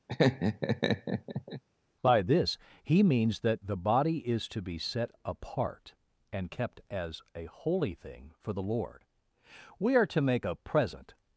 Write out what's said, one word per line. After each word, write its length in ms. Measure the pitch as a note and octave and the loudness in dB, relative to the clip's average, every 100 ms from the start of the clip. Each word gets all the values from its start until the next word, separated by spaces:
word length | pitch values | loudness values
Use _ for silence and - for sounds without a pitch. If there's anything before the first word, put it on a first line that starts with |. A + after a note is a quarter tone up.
| - - C3+ - F#2 - D2+ - - - - - - - - C#3 _ _ _ _ | -10 4 4 4 -2 0 -2 0 2 0 -2 -6 -6 -12 -10 -14 _ _ _ _
By 200 | B2+ A#2+ | 4 4
this 360 | F#2 E3 F#2+ - - - | 4 2 2 -6 -14 -20
he 220 | - E3+ | 2 4
means 380 | G3+ B2+ A2+ G2+ | 6 4 2 2
that 240 | A#2 A2 G2+ | 0 -2 -2
the 100 | G2 | -2
body 440 | F#2+ A#2+ D#3 E3 | 2 2 2 -2
is 280 | A#2+ A#2 - | -2 -2 -2
to 120 | A2 | -6
be 160 | F#2 E2 | -6 -6
set 320 | - A#2 A#2 _ - | -4 -4 -6 _ -8
apart 680 | F2+ - - A2 - - _ _ _ _ | -8 -8 -4 -4 -6 -20 _ _ _ _
and 200 | G2 F2+ | -6 -6
kept 280 | - A#2+ - _ | -6 -6 -8 _
as 320 | G2+ E2+ E2 _ E2+ | -6 -6 -8 _ -14
a 100 | E2 | -14
holy 480 | - D#3+ F#3 B2+ | -8 -4 -2 -2
thing 380 | D2+ D2 B1 C#2+ _ | -6 -14 -16 -20 _
for 160 | - | -8
the 80 | G2 | -6
Lord. 420 | F#2+ A#2 D2+ B1+ _ _ _ _ _ - - - | -2 -4 -4 -10 _ _ _ _ _ -20 -20 -4
We 180 | G#3+ C4+ | 2 4
are 100 | G3 | 4
to 160 | D#3+ | 2
make 240 | C#3 B2 | 2 2
a 120 | F#2+ E2+ | -2 -6
present 580 | - D3+ G#2+ C2+ - - _ | 0 0 0 -4 -20 -20 _